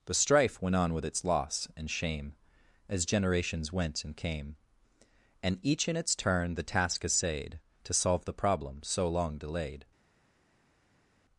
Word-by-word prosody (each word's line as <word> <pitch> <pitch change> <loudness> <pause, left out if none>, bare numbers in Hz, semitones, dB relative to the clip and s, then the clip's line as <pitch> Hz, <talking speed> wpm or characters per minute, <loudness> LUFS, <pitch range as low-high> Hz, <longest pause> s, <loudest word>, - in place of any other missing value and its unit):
The - - -6
strife - - +6
went 95 0 +1
on 90 -2 +2
with 80 - -3
its - - -2
loss - - 0
and 80 -1 -8
shame, 75 -3 -3 0.6
As 95 -4 +1
generations 90 -5 +1
went 85 -5 -2
and 75 +1 -12
came, 75 -3 -6 0.9
And 95 0 0
each 150 +4 +2
in 170 - 0
its 165 0 +2
turn 90 -3 0
the 85 - -4
task 90 +2 0
essayed 80 - +1 0.2
To - - -8
solve 90 -3 +3
the - - -6
problem 70 +1 -1
so 90 +4 0
long 85 -3 -1
delayed. 75 -2 -7
85 Hz, 155 wpm, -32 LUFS, 75-90 Hz, 0.9 s, strife